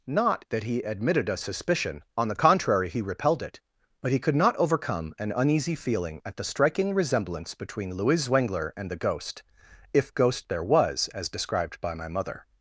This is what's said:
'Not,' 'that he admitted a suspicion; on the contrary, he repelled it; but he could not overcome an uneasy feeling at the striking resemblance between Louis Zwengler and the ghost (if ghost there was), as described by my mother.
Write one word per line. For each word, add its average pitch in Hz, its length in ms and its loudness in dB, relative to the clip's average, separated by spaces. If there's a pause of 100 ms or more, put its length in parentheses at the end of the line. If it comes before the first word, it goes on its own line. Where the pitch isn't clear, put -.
'Not,' 196 440 0
'that 110 120 -2
he 117 200 -2
admitted 110 460 0
a 95 80 -2
suspicion; 95 640 -4 (140)
on 113 120 0
the 104 60 -2
contrary, 113 540 4
he 113 120 -2
repelled 117 420 0
it; - 160 -12 (420)
but 131 120 0
he 131 80 2
could 143 160 2
not 175 180 4
overcome 117 640 0
an 104 160 -2
uneasy 151 400 2
feeling 87 500 -2
at 101 120 -10
the 107 80 -6
striking 190 500 2
resemblance 107 580 0
between 95 420 -8
Louis 135 280 2
Zwengler 120 540 0
and 101 120 -6
the 90 60 -4
ghost - 480 -4 (500)
(if - 220 2
ghost 127 320 2
there 85 160 -4
was), 98 460 2
as 92 200 -8
described 90 520 -4
by 85 120 -4
my 80 140 -8
mother. 90 400 -6 (140)